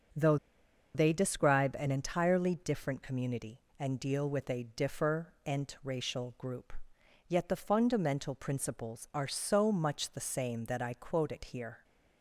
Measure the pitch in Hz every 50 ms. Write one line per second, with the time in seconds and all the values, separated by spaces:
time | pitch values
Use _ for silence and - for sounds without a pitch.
0 | _ _ - 151 151 156 151 143 _ _ _ _ _ _ _ _ _ _ - -
1 | 156 156 165 - - - - - - 147 139 135 139 135 - - 147 139 135 139
2 | - - - 175 170 175 185 180 180 180 180 151 - - 147 - - - 135 127
3 | - - 131 127 127 123 123 113 - 110 117 - _ _ _ - 147 135 135 123
4 | - 139 135 143 147 143 143 135 - - 127 123 120 117 - - 143 135 - -
5 | 160 151 156 160 165 - _ _ _ 151 139 143 143 - - - - 135 131 127
6 | - - - 127 123 123 123 - - 127 127 123 - _ - - - - - _
7 | _ _ _ _ _ _ 170 175 175 - 190 - - - 202 220 233 247 247 214
8 | 170 143 139 143 - 156 131 _ - - 139 135 - - 123 - 117 113 113 -
9 | - - - 147 139 - - - - - 208 202 208 220 208 175 156 147 143 -
10 | - - _ 127 - - - 143 127 123 117 113 113 - 123 120 123 120 123 _
11 | - - - 165 156 - 123 - - - - 123 117 113 117 - _ _ _ _
12 | _ _ _ _